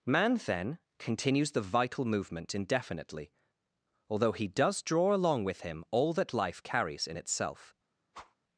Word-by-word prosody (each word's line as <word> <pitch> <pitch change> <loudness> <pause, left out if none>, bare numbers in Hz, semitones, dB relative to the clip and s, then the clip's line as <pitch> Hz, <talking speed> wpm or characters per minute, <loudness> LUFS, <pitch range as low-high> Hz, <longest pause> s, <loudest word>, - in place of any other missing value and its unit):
Man, 215 - +5
then, 105 - -2 0.2
continues 135 +5 +1
the - - 0
vital 120 +7 +1
movement 100 -6 -3
indefinitely, 80 -6 -3 0.8
although 110 +1 +3
he 105 -1 -3
does 190 - +2
draw 175 +5 +3
along 165 - +3
with 95 -2 -4
him 80 -2 -8
all 145 +9 +3
that 190 0 -1
life - - -1
carries - - -1
in - - -8
itself. - - -3
120 Hz, 140 wpm, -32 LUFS, 95-160 Hz, 0.8 s, Man